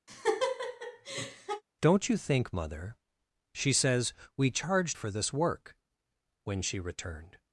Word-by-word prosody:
"Don't 185 +9 +6
you 225 - +4
think, 130 -8 +1
mother, 85 +6 -7 0.6
she 140 - +2
says 125 -2 +4 0.2
we 135 -2 +3
charge 175 +1 +1
for 110 - -7
this 105 +4 -1
work!" 165 +4 -1 0.7
when 100 -2 -3
she 95 - -1
returned. 90 -1 -9
120 Hz, 110 wpm, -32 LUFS, 95-150 Hz, 0.7 s, Don't